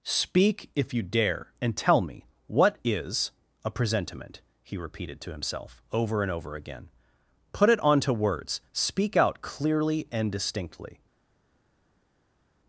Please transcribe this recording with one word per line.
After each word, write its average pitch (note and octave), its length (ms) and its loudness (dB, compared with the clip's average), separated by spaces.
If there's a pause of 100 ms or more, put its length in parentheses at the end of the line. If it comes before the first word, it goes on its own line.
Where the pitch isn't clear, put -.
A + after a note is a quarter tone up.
"Speak - 720 2
if C#3 180 -2
you A#2 100 0
dare, F#2+ 580 0
and A#2+ 160 0
tell D#3 240 4
me, C2+ 240 -8 (220)
what D3+ 360 4
is G2 480 -2 (320)
a A2 80 -4
presentiment?" G2+ 680 -4 (220)
he G2 140 -10
repeated E2 440 -10
to F2 100 -10
himself, - 500 -10 (100)
over A2 300 0
and F#2+ 100 0
over D2+ 240 -6
again. C#2+ 340 -12 (640)
"Put G#3+ 180 4
it A3+ 100 4
onto C#3+ 340 4
words, G#2 480 -2 (100)
speak - 440 -2
out B2 280 4
clearly D#3 680 -2
and A2 200 0
distinctly. - 680 -6 (1700)